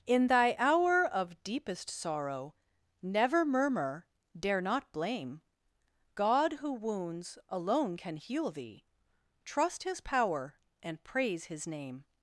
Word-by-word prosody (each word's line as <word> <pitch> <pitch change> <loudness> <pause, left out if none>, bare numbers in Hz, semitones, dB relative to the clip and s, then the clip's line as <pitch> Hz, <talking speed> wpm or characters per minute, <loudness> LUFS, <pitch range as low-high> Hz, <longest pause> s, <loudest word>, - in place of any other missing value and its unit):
In 250 +1 +5
thy 245 -2 +6
hour 350 +7 +6
of 185 - -3
deepest 210 -3 -6
sorrow, 145 -3 -5 0.5
Never 240 - +3
murmur, 255 - 0 0.3
dare 195 +2 +1
not 250 +9 -1
blame; 155 - -5 0.7
God, 260 +10 +4
who 300 -2 -5
wounds, 185 -7 -6
alone 190 - 0
can 170 -2 -9
heal 260 - -4
thee; 125 - -13 0.6
Trust 310 +5 0
his 370 -1 -5
power 155 - 0 0.2
and 165 -1 -9
praise 225 -11 -1
his 160 -2 -9
name. 140 -4 -9
200 Hz, 125 wpm, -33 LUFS, 160-265 Hz, 0.7 s, thy